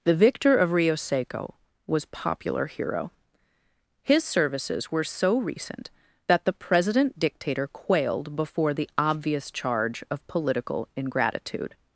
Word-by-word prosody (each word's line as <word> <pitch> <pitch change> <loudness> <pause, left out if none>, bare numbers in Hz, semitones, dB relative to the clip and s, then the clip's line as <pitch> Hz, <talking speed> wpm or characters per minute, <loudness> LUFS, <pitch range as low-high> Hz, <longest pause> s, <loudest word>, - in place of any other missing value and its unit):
The 170 0 +5
victor 260 - +6
of 180 -2 +4
Rio 165 -2 +4
Seco 135 -4 -3 0.3
was 155 -1 0
popular - - -3
hero. - - -5 0.9
His 295 +3 +5
services 145 - 0
were 160 0 +1
so 185 +7 +2
recent 260 - -6 0.4
that 175 -2 +5
the 185 - +2
President 210 - +2
Dictator 140 -3 -1
quailed 150 -2 -1
before 155 0 0
the 150 0 -4
obvious 150 -1 0
charge 115 -2 -2
of 145 0 -6
political 130 -8 -2
ingratitude. 135 -1 -2
155 Hz, 125 wpm, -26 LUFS, 140-180 Hz, 0.9 s, victor